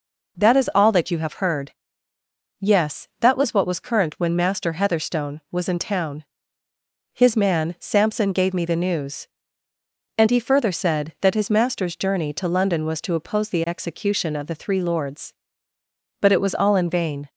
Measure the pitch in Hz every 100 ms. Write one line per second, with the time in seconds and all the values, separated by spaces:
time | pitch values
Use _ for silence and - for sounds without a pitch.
0 | _ _ _ - 208 269 254 202 214 196
1 | 165 165 160 - 185 147 139 _ _ _
2 | _ _ _ _ _ _ 196 196 151 -
3 | - _ 233 262 285 208 180 180 - 226
4 | 165 - 170 170 180 196 170 160 202 165
5 | - 165 147 147 _ 180 180 175 - 196
6 | 160 143 - _ _ _ _ _ _ _
7 | _ - 247 220 202 170 160 170 - 202
8 | 214 - 202 185 185 180 170 165 180 165
9 | 139 - - _ _ _ _ _ _ _
10 | _ - 220 240 - 269 247 175 175 156
11 | 151 _ 190 214 208 214 247 - 180 -
12 | 190 196 151 147 175 180 196 165 156 156
13 | - 165 - 214 214 170 165 175 - -
14 | 202 208 165 147 147 160 - 190 175 170
15 | 143 139 - _ _ _ _ _ _ _
16 | _ _ 202 196 196 - 202 202 175 175
17 | 165 143 143